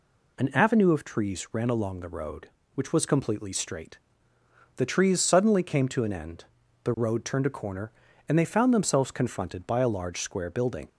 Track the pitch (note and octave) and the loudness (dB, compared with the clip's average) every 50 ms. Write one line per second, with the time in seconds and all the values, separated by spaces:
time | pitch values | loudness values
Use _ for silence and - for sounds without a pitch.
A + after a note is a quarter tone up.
0 | _ _ _ _ _ _ _ - B2 C3+ - D#3+ G3+ A3+ A#3+ A3 G3 F3+ D#3+ C#3+ | _ _ _ _ _ _ _ -4 -4 0 4 4 4 6 6 6 6 6 4 2
1 | - - - A#2+ G#2 G2+ F#2 E2+ - - - A2+ A#2 A#2+ A#2+ A2+ G#2 F#2+ F#2 F2+ | -2 -4 -4 -2 -2 -2 -4 -6 -8 -6 -4 -2 0 0 0 0 -2 -4 -6 -8
2 | F2 E2+ E2+ E2 D#2 D#2 D2+ - - - _ _ _ _ _ - C3+ - - D#3+ | -10 -10 -8 -8 -8 -8 -10 -12 -16 -20 _ _ _ _ _ -8 -4 0 0 0
3 | - - D#3 C#3 - - G#2+ G#2+ G#2+ G2 F#2 - - - F#2+ E2 D#2+ - - _ | 2 2 0 0 2 -2 -4 -4 -6 -8 -6 -6 -6 -6 -8 -10 -10 -14 -20 _
4 | _ _ _ _ _ _ _ _ _ _ _ _ _ _ _ - C3 - - - | _ _ _ _ _ _ _ _ _ _ _ _ _ _ _ -4 -4 0 2 2
5 | F#3+ F#3+ F#3 E3+ - - F3 F3+ G3+ A3 G#3+ F#3 F3+ - - C#3+ C3 C3 - C3+ | 4 4 2 2 2 4 4 6 6 6 2 2 0 0 0 0 0 0 0 -2
6 | A#2 G#2+ G2 E2+ D2+ D#2+ E2+ - - _ _ _ _ _ _ _ _ B2+ A#2 A2 | -2 -2 -4 -6 -8 -10 -14 -16 -18 _ _ _ _ _ _ _ _ -4 -2 0
7 | A#2 A2 A2+ A#2 - - - C3+ C3+ C#3 C3+ - - G2+ F#2+ F#2+ G#2 A2 _ _ | 0 0 0 -2 -4 -2 -2 0 0 -2 -4 -4 -8 -8 -6 -8 -8 -10 _ _
8 | _ _ _ _ _ - D3 E3 E3 - - G#3 A#3+ B3+ A#3+ G#3+ F3 - - C3+ | _ _ _ _ _ 0 2 2 2 2 2 2 4 4 4 2 2 2 2 2
9 | C3 - - - C3 A#2 - - F#2 E2 - F#2 F#2 - A2+ B2 C3 B2 G#2+ F#2 | 2 0 -2 -2 -2 -2 -2 -6 -6 -6 -8 -12 -6 -2 0 2 2 0 0 -2
10 | F2+ F2+ F2 - - - - G2 F2 F2 - B2 B2 B2 A2+ D#2 C#2 - _ | -4 -6 -6 -8 -10 -6 -6 -6 -6 -4 -2 -2 -2 -2 -4 -6 -12 -12 _